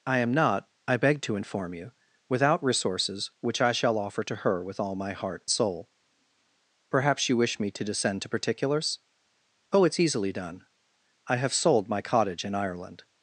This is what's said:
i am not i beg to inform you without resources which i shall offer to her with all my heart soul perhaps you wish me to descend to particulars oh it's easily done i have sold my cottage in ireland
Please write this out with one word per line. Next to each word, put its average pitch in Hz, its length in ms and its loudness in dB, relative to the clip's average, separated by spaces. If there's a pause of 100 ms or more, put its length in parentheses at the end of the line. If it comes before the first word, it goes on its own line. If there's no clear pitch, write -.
i 131 120 2
am 120 160 2
not 127 340 2 (200)
i 127 100 4
beg 143 260 2
to 110 120 -2
inform 98 400 -6
you 92 160 -12 (360)
without 139 360 2
resources 101 680 -2 (100)
which 117 220 -2
i 120 100 4
shall 113 280 2
offer 101 240 -4
to 110 140 -6
her 92 260 0
with 95 160 -8
all 98 160 -4
my 98 180 -4
heart 92 360 -6
soul 92 400 -2 (1000)
perhaps 139 380 2
you 120 100 2
wish 117 200 0
me 101 120 -2
to - 140 -8
descend 101 380 -2
to - 60 -10
particulars 139 680 -2 (760)
oh 196 120 6
it's 156 140 2
easily 123 320 2
done 92 360 -10 (600)
i 123 100 0
have 131 180 -2
sold 113 340 4
my 101 140 0
cottage 98 420 0
in 101 100 -4
ireland 92 500 -6 (180)